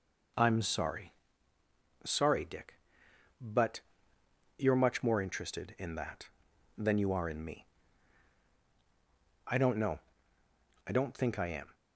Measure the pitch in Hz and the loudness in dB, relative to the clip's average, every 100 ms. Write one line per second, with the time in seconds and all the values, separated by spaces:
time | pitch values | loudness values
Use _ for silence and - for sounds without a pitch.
0 | _ _ _ - 117 113 107 - 80 82 | _ _ _ 2 4 4 0 -2 -2 -4
1 | 95 _ _ _ _ _ _ _ _ _ | -14 _ _ _ _ _ _ _ _ _
2 | - - 147 117 80 - - - _ _ | -6 2 4 2 -2 -10 -12 -20 _ _
3 | - _ _ _ 117 110 113 - _ _ | -20 _ _ _ -2 2 2 0 _ _
4 | _ _ _ _ _ - 135 131 127 - | _ _ _ _ _ 0 2 6 4 2
5 | 120 110 95 - 87 - 82 - 90 80 | 2 2 0 -4 -8 -8 -10 -8 -8 -6
6 | - - - _ _ _ _ - 107 104 | -8 -10 -20 _ _ _ _ -2 0 2
7 | 98 92 85 78 80 - _ _ _ _ | 2 0 -2 -6 -8 -12 _ _ _ _
8 | _ _ _ _ _ _ _ _ _ _ | _ _ _ _ _ _ _ _ _ _
9 | _ _ _ _ - 127 131 107 107 76 | _ _ _ _ -4 0 2 2 -2 -4
10 | _ _ _ _ _ _ _ _ - 117 | _ _ _ _ _ _ _ _ -2 -2
11 | 135 - 127 107 87 78 71 _ _ | -2 -2 -2 0 -4 -4 -12 _ _